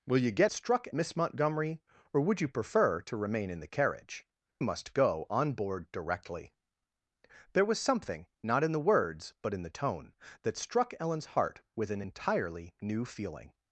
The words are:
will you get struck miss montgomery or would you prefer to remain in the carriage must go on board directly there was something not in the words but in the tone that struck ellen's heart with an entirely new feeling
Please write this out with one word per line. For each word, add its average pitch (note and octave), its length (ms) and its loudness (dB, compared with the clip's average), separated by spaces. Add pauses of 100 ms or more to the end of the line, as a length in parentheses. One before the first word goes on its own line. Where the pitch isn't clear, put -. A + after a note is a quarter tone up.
will C3 100 4
you B2 140 4
get F3 200 4
struck - 420 0
miss D#3 220 -2
montgomery D#3 680 -2 (280)
or C#3+ 100 4
would F3+ 200 2
you D#3 60 2
prefer A2+ 540 2
to - 140 -8
remain G#2 340 0
in F2 100 -6
the D2+ 80 -10
carriage - 580 -2 (340)
must - 340 -4
go F#2 360 2
on C3+ 240 0
board G2 380 -4
directly F2 640 -6 (1000)
there F#3+ 120 6
was G#3+ 140 0
something G#2+ 480 -2 (160)
not A#2+ 200 2
in D#3+ 100 0
the D#3 60 0
words A2 640 2
but G#2 120 -2
in F#2 100 -4
the E2 60 -8
tone F#2 440 -4 (300)
that - 140 -2
struck - 420 0
ellen's E3 280 -4
heart - 340 0 (140)
with G#2+ 160 -2
an G2+ 100 -4
entirely F2+ 840 -4
new G#2+ 240 -2
feeling F#2+ 480 -10 (180)